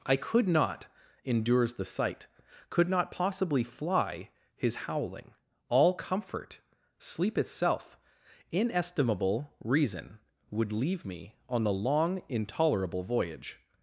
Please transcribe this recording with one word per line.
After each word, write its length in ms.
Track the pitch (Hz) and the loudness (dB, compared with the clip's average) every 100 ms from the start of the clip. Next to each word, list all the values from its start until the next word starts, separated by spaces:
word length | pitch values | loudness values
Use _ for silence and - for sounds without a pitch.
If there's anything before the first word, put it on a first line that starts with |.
I 100 | - | 2
could 320 | 139 - 233 196 | 0 2 2 4
not 400 | 160 113 - - _ _ _ | 4 2 -2 -12 _ _ _
endures 500 | 135 117 113 123 120 | -2 0 4 4 4
the 120 | - | 0
sight; 420 | - - 113 90 - _ _ - _ | -6 -2 -4 -4 -18 _ _ -20 _
could 200 | - 170 | 0 2
not 220 | 185 - | 0 -2
possibly 520 | - 185 190 180 143 | -2 -2 0 0 0
fly 680 | 117 - 160 185 98 85 - _ _ | 0 -4 0 0 0 -4 -12 _ _
his 320 | _ 120 - - | _ -2 -2 -4
howling; 460 | 156 104 95 - _ _ _ _ | -4 -4 -8 -16 _ _ _ _
all 240 | 123 170 | 4 4
comfort, 680 | 180 - 196 - - - - _ _ _ _ | 2 -4 -4 -4 -10 -10 -20 _ _ _ _
sleep 400 | - - 202 214 | -12 -2 0 0
itself, 600 | 127 - 175 123 - - _ _ _ - _ | -4 0 0 0 -6 -20 _ _ _ -20 _
inestimable 1040 | 170 - 180 170 - 123 98 95 110 147 _ | 0 0 0 -2 0 2 2 2 0 -4 _
reason 560 | 110 143 127 92 60 107 _ _ _ | 0 2 2 -2 -10 -20 _ _ _
would 220 | 110 110 | -2 -2
leave 320 | 107 143 185 | 0 -2 -2
me 320 | 98 87 90 _ - | -6 -10 -12 _ -4
on 160 | 120 | 0
the 100 | 110 | 2
long 480 | 98 113 151 165 190 - | 0 0 0 0 -2 -4
intolerable 760 | 120 104 - 160 101 92 92 | -4 -4 0 2 2 0 -4
voyage. 580 | 92 120 85 73 - - _ _ | 0 0 0 -6 -14 -16 _ _